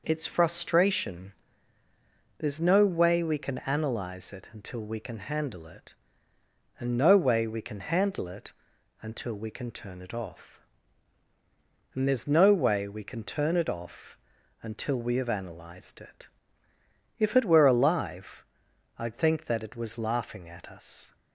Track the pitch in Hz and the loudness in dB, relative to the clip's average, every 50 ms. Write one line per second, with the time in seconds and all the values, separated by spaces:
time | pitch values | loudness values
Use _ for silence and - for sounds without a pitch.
0 | - - 160 160 - - - - 170 156 - - - - - 170 185 202 196 - | -2 -2 -4 -2 -4 -4 2 2 2 2 2 -6 -4 2 4 4 4 4 0 -2
1 | - 107 87 87 95 101 _ _ _ _ _ _ _ _ _ _ _ _ _ _ | -4 -6 -8 -8 -12 -14 _ _ _ _ _ _ _ _ _ _ _ _ _ _
2 | _ _ _ _ _ _ _ _ 160 147 143 151 165 175 190 208 208 196 175 165 | _ _ _ _ _ _ _ _ -4 -4 -2 0 2 4 6 6 6 4 4 4
3 | 170 170 170 175 170 160 156 151 - - 131 127 - 139 139 151 156 143 120 107 | 4 4 4 2 2 0 -2 -2 -2 -4 -4 -4 -2 -2 0 0 0 0 0 -2
4 | 92 90 92 92 - - - 95 - - - 107 - - - 117 107 104 113 110 | -4 -4 -8 -10 -10 -10 -10 -12 -14 -14 -16 -12 -10 -8 -6 -6 -4 -4 -6 -6
5 | - - 117 107 - - 151 151 151 131 98 87 80 80 82 - _ - - _ | -6 -8 -10 -8 -6 -4 -4 -2 -2 -4 -6 -8 -12 -14 -16 -18 _ -20 -20 _
6 | _ _ _ _ _ _ _ _ _ _ _ _ _ _ _ - 123 123 120 120 | _ _ _ _ _ _ _ _ _ _ _ _ _ _ _ -6 -4 -2 0 4
7 | 135 165 202 196 156 131 117 113 113 113 110 117 - - 110 101 - - 165 180 | 6 6 6 6 6 4 4 4 2 0 -4 -6 -6 -6 -10 -8 -4 -2 0 0
8 | 196 202 190 - 95 87 90 110 - - _ _ _ _ _ _ _ _ _ _ | 0 0 -2 -4 -6 -6 -8 -10 -12 -16 _ _ _ _ _ _ _ _ _ _
9 | - 110 107 - - 123 110 101 110 110 - - 123 120 - - - 101 90 90 | -10 -10 -10 -6 -6 -6 -6 -4 -6 -8 -6 -6 -8 -8 -8 -10 -12 -10 -10 -10
10 | 90 92 - 120 113 90 - - - - - _ _ _ _ _ _ _ _ _ | -10 -8 -6 -6 -6 -6 -10 -16 -20 -20 -20 _ _ _ _ _ _ _ _ _
11 | _ _ _ _ _ _ _ _ _ _ _ _ _ _ _ _ _ _ _ 131 | _ _ _ _ _ _ _ _ _ _ _ _ _ _ _ _ _ _ _ -2
12 | 135 139 135 120 - 143 143 160 185 208 208 180 139 113 104 101 101 101 101 107 | 0 0 0 0 0 2 4 6 6 6 6 4 4 2 2 2 -2 -4 -6 -8
13 | 104 - - 117 104 - - - 147 156 175 175 160 139 98 85 87 - - - | -10 -8 -8 -8 -8 -6 -4 -2 0 0 2 0 0 0 -4 -4 -8 -12 -14 -20
14 | - - - _ _ _ _ _ _ _ _ _ - 113 107 - - - 139 120 | -20 -20 -20 _ _ _ _ _ _ _ _ _ -10 -8 -8 -6 -2 -2 -2 -2
15 | 117 120 123 131 127 120 110 98 95 90 85 85 85 85 87 90 - - - - | 0 0 0 0 0 0 -2 -2 -2 -6 -10 -12 -12 -12 -12 -12 -14 -16 -16 -16
16 | - - _ _ - - _ _ _ _ _ _ _ _ _ _ _ _ _ _ | -18 -18 _ _ -20 -20 _ _ _ _ _ _ _ _ _ _ _ _ _ _
17 | _ _ _ _ 214 208 - 254 247 196 165 160 147 135 123 120 127 156 180 160 | _ _ _ _ 0 4 4 4 6 8 8 8 8 8 8 6 4 4 4 2
18 | 104 82 82 92 - - - - _ _ _ _ _ _ _ _ _ _ _ - | -2 -4 -8 -12 -14 -16 -20 -20 _ _ _ _ _ _ _ _ _ _ _ -6
19 | 117 117 110 - - 160 160 151 - - 120 113 110 107 - 120 117 107 - - | -6 -6 -2 0 2 2 2 0 -2 -2 -2 -2 -2 -8 -6 -6 -6 -6 -4 -4
20 | 110 107 117 120 - - - 95 87 85 85 87 - - 98 - - - - - | -2 0 0 -2 -2 -6 -12 -14 -12 -12 -14 -14 -14 -16 -16 -14 -12 -12 -12 -12
21 | - - _ _ _ _ | -14 -16 _ _ _ _